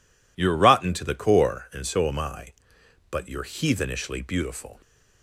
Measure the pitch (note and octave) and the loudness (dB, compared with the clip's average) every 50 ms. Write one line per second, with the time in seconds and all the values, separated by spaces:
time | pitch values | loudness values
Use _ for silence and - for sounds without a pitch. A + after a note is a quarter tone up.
0 | _ _ _ _ _ _ _ - F2+ F#2 E2 D#2 G2 A#2+ C3 - - F2+ D#2+ - | _ _ _ _ _ _ _ 0 0 2 4 6 6 6 6 6 4 -2 -2 -2
1 | C#2+ C#2+ C#2+ - - G#2+ G#2 F#2 C#2+ A#1+ A1+ B1 - - - C#2 C#2 - - F#2+ | -4 -6 -6 -2 2 4 6 6 6 4 0 -6 -14 -14 -12 -10 -8 -2 0 0
2 | E2+ D2+ C#2+ D2 D#2 C#2+ - - A1 - _ _ _ _ _ _ _ _ _ _ | 0 0 -2 -4 -6 -6 -8 -12 -16 -18 _ _ _ _ _ _ _ _ _ _
3 | _ _ - C#2+ - - C2 C#2 C#2+ - - - D#3+ D#3 A#2+ F#2 D#2 B1+ B1+ - | _ _ -8 -8 -8 -8 -10 -10 -10 -10 -8 -4 0 0 0 0 -2 -4 -4 -8
4 | - - C2+ B1+ B1+ - - F2 D2+ C2 - - - - - - _ _ _ _ | -8 -8 -8 -8 -6 -4 -2 -2 -2 -4 -8 -12 -14 -16 -20 -20 _ _ _ _
5 | _ _ _ _ | _ _ _ _